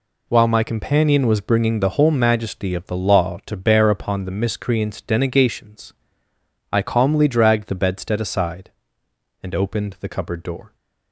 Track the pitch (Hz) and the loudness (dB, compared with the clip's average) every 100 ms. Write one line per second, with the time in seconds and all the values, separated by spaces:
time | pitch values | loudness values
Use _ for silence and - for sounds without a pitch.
0 | _ _ _ 117 117 113 110 113 - 147 | _ _ _ 2 4 2 0 -4 0 0
1 | 156 143 123 107 - 117 113 113 98 - | 4 2 2 0 2 0 2 0 0 2
2 | 151 147 120 117 110 - 95 90 - 92 | 2 4 2 0 -4 -6 -4 -4 -4 -4
3 | 95 98 87 90 - 95 95 110 110 104 | 4 4 4 -8 -10 -4 2 4 4 0
4 | - 101 92 98 117 - - 113 107 - | -2 -4 -4 -4 -4 -4 -4 -2 -2 -8
5 | - 113 131 135 127 - 107 104 - _ | -4 -2 2 2 2 -2 -16 -20 -20 _
6 | _ _ _ _ _ _ _ 104 - 120 | _ _ _ _ _ _ _ -4 0 0
7 | 135 151 151 117 110 110 104 92 95 95 | 2 2 2 4 4 2 -2 -2 -2 -2
8 | - 107 104 - 87 87 - _ _ _ | -4 -4 -2 -2 -4 -6 -16 _ _ _
9 | _ _ _ _ 92 90 95 107 104 - | _ _ _ _ -6 -2 -2 -2 -6 -8
10 | 98 - 87 87 87 82 - _ _ _ | -8 -8 -6 -8 -8 -10 -14 _ _ _
11 | _ | _